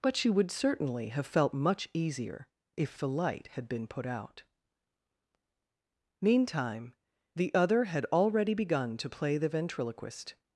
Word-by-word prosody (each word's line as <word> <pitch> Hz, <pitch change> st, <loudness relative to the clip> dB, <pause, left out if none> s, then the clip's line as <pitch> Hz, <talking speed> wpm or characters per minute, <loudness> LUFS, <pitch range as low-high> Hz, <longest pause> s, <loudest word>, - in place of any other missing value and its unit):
But 265 Hz, -2 st, +2 dB
she 250 Hz, -, +4 dB
would 200 Hz, -3 st, +3 dB
certainly 135 Hz, -, -1 dB
have 140 Hz, +4 st, -3 dB
felt 145 Hz, -1 st, +3 dB
much 175 Hz, +9 st, +1 dB
easier 145 Hz, -5 st, -4 dB, 0.3 s
if 150 Hz, -5 st, -3 dB
the 140 Hz, -, -2 dB
light 165 Hz, +6 st, -2 dB
had 125 Hz, -3 st, -8 dB
been 115 Hz, -2 st, -4 dB
put 130 Hz, +3 st, -8 dB
out. 120 Hz, -5 st, -8 dB, 1.8 s
Meantime, 135 Hz, -, +2 dB, 0.4 s
the 180 Hz, +1 st, -1 dB
other 215 Hz, +7 st, +5 dB
had 160 Hz, -9 st, -2 dB
already 215 Hz, +5 st, +3 dB
begun 155 Hz, -, -1 dB
to -, -, -5 dB
play 150 Hz, -1 st, -1 dB
the 160 Hz, +1 st, +1 dB
ventriloquist. 155 Hz, -7 st, -5 dB
155 Hz, 140 wpm, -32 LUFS, 125-195 Hz, 1.8 s, other